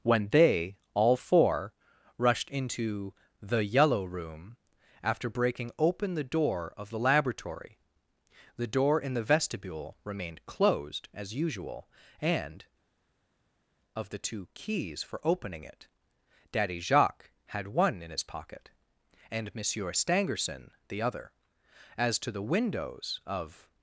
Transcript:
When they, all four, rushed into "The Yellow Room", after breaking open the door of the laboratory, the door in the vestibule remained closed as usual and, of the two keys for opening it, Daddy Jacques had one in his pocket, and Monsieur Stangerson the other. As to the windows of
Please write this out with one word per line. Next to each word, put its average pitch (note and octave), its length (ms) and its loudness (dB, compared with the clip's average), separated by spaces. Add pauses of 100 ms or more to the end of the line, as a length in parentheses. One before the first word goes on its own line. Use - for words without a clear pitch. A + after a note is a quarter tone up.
When A2 260 4
they, G#2 480 6 (180)
all A2 200 6
four, G#2 580 4 (440)
rushed A#2+ 320 2
into A2+ 640 -4 (260)
"The A2 240 0
Yellow A2+ 400 4
Room", F2+ 540 -8 (460)
after A#2 260 -2
breaking B2 480 -2
open F3+ 380 0
the D#3 80 -2
door B2 520 0
of G#2 140 -10
the A2 80 -6
laboratory, B2+ 800 0 (800)
the A#2+ 100 -2
door C3+ 340 4
in C3 140 -2
the A#2+ 100 0
vestibule G2 800 -2
remained F#2 440 -8
closed F#2+ 680 0
as G#2 220 -10
usual G2+ 520 -4 (320)
and, F#2+ 460 -4 (1300)
of G#2+ 140 -6
the G#2 100 -8
two G2 360 -8
keys A2+ 480 -6
for - 220 -8
opening G#2 380 -2
it, - 260 -20 (640)
Daddy F#2 280 0
Jacques C3 500 2 (180)
had G2+ 200 -6
one C3 320 0
in E2 100 -12
his D#2+ 140 -8
pocket, - 460 -12 (600)
and A2+ 240 -4
Monsieur G2+ 380 -4
Stangerson A#2 760 -2 (180)
the G2+ 140 -4
other. D2+ 300 -4 (680)
As A#2 200 0
to - 140 -6
the G2+ 100 -4
windows A#2 840 -4
of F2+ 420 -8 (140)